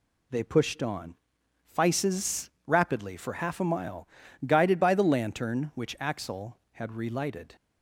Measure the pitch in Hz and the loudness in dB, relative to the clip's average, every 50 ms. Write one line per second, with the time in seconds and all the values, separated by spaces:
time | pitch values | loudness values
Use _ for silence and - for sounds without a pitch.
0 | _ _ _ _ _ _ 127 117 110 _ - 160 143 - - - 131 117 104 90 | _ _ _ _ _ _ -4 -4 -4 _ 4 4 4 4 -2 -6 -4 -4 -4 -6
1 | 87 85 87 _ _ _ _ _ _ _ _ _ _ _ - - 160 180 165 - | -8 -12 -16 _ _ _ _ _ _ _ _ _ _ _ 0 2 4 4 4 2
2 | - 196 185 185 202 - - - - - _ _ _ - 151 175 175 - 135 110 | 0 0 -2 -2 -4 -4 -4 -6 -8 -12 _ _ _ 2 2 2 4 2 -2 -4
3 | 104 98 92 87 - - 104 - 165 175 - - 190 170 165 180 185 - 92 85 | -4 -10 -12 -10 -10 -10 -6 -6 -6 -6 -4 -2 -2 -2 -2 -4 -4 -8 -10 -12
4 | - _ _ - - - - _ - 127 151 156 170 185 190 165 180 180 190 196 | -16 _ _ -20 -20 -20 -12 _ 2 4 6 6 6 6 4 4 4 4 4 4
5 | 202 170 143 123 113 107 - - 123 113 117 127 147 151 _ 131 117 - - - | 4 4 4 2 2 -2 -4 -4 -4 -2 -2 -2 -4 -4 _ -8 -8 -8 -8 -6
6 | 135 147 151 - - - 98 95 101 117 117 _ _ _ _ - 117 110 110 113 | -6 -6 -6 -6 -8 -8 -8 -8 -8 -12 -14 _ _ _ _ -12 -10 -10 -6 -6
7 | 113 117 117 131 143 147 - 82 85 _ - _ _ _ _ _ | -6 -4 -4 -4 -6 -6 -8 -10 -16 _ -20 _ _ _ _ _